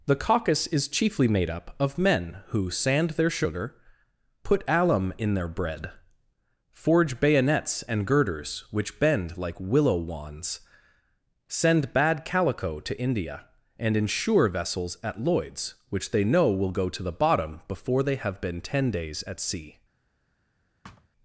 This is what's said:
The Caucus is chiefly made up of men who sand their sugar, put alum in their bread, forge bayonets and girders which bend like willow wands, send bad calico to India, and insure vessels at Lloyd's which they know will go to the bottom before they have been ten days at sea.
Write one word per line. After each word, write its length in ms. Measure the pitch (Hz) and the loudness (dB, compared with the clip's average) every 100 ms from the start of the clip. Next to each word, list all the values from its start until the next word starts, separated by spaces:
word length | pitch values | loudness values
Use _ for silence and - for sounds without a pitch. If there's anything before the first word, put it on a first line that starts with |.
| - | 2
The 80 | |
Caucus 500 | 139 - 233 226 151 - | 0 4 2 4 0 0
is 200 | 151 - | -2 -2
chiefly 400 | - 220 - 123 | 0 0 4 4
made 220 | 101 82 | 4 0
up 260 | 85 - - | -4 -10 -4
of 200 | 139 - | -4 2
men 420 | 190 123 85 90 - | 2 2 -2 -10 -4
who 240 | 110 92 | -2 -2
sand 400 | - 131 139 165 | -2 0 2 0
their 180 | 156 165 | 0 -2
sugar, 500 | - 95 80 104 _ - - _ _ _ _ | 0 -2 -2 -6 _ -20 -20 _ _ _ _
put 220 | - 196 - | 0 0 2
alum 460 | 165 180 113 92 - | 2 4 2 0 -2
in 160 | 107 | 0
their 120 | 98 85 | 0 -2
bread, 440 | 82 82 76 - - _ _ _ _ _ _ _ | -4 -4 -4 -10 -14 _ _ _ _ _ _ _
forge 480 | - - 170 165 120 | -6 2 4 4 2
bayonets 640 | 147 147 131 151 - - | 4 4 4 2 -2 -8
and 240 | - 107 101 | -2 -2 2
girders 580 | 143 110 78 73 - - | 2 2 -2 -8 -12 -4
which 280 | 104 101 - | -4 -4 0
bend 380 | 151 135 85 87 | 2 2 -2 -4
like 220 | 90 - | -6 -6
willow 380 | 92 135 143 90 | 0 2 4 2
wands, 640 | 82 78 76 76 82 - - - _ _ _ _ _ _ _ | -2 -8 -10 -10 -10 -10 -14 -20 _ _ _ _ _ _ _
send 460 | - 165 165 139 | 0 4 4 2
bad 320 | 131 151 156 | 2 2 0
calico 540 | - 185 170 - 90 76 | -2 0 2 0 -4 -6
to 200 | - - | -8 -4
India, 480 | 127 113 78 71 - _ _ - | -2 -2 -4 -10 -16 _ _ -4
and 180 | 113 | 0
insure 520 | 107 107 - - 214 110 | 2 0 -2 2 4 4
vessels 500 | 87 85 95 87 - | 0 -4 -4 -6 -6
at 180 | 110 98 | -8 -4
Lloyd's 540 | 139 160 71 71 - - _ | 0 0 -2 -10 -12 -12 _
which 200 | 95 - | -6 0
they 140 | 110 | 0
know 280 | 101 170 143 | 4 4 4
will 200 | 95 95 | 2 0
go 180 | 92 92 | 0 -4
to 140 | - | -4
the 80 | 90 | -6
bottom 500 | 82 156 147 78 82 - | 0 2 2 -2 -10 -10
before 340 | 95 - 127 | -8 -2 0
they 140 | 139 | 0
have 260 | 135 107 95 | -2 -4 -4
been 180 | 92 87 | -6 -6
ten 300 | - 139 135 | -4 -2 0
days 340 | 90 80 76 | -2 -6 -10
at 160 | - 95 | -10 -8
sea. 380 | - 92 76 - _ _ _ _ _ _ _ _ _ _ - - _ _ | -6 -8 -10 -20 _ _ _ _ _ _ _ _ _ _ -20 -20 _ _